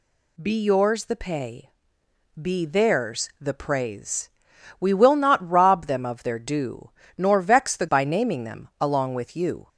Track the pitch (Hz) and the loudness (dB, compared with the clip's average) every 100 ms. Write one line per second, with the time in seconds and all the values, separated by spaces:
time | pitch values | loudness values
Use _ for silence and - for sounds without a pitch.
0 | _ _ _ - 156 220 208 196 202 220 | _ _ _ -10 -6 -2 2 2 2 0
1 | - 233 185 156 123 120 _ _ _ _ | -6 -8 -6 -6 -6 -12 _ _ _ _
2 | _ _ _ - 151 185 160 185 226 151 | _ _ _ -10 -6 -4 -2 2 2 2
3 | 113 117 - _ 143 139 - 139 120 101 | -2 -8 -10 _ -8 -8 -4 -2 -2 -8
4 | - - - _ _ _ - - 190 190 | -8 -10 -10 _ _ _ -20 -4 -2 6
5 | 254 294 277 285 175 175 185 190 147 127 | 6 6 2 2 4 4 6 4 0 -4
6 | 127 120 123 117 117 147 123 - - _ | -4 -6 -6 -6 -4 -4 -4 -8 -18 _
7 | - - 190 202 175 254 - - 175 139 | -20 -2 2 2 4 2 2 -6 0 0
8 | 139 170 240 139 113 104 - _ 147 143 | 2 -2 -2 -4 -8 -14 -18 _ -2 0
9 | 131 127 120 160 175 90 52 | -2 -6 -8 -6 -6 -6 -12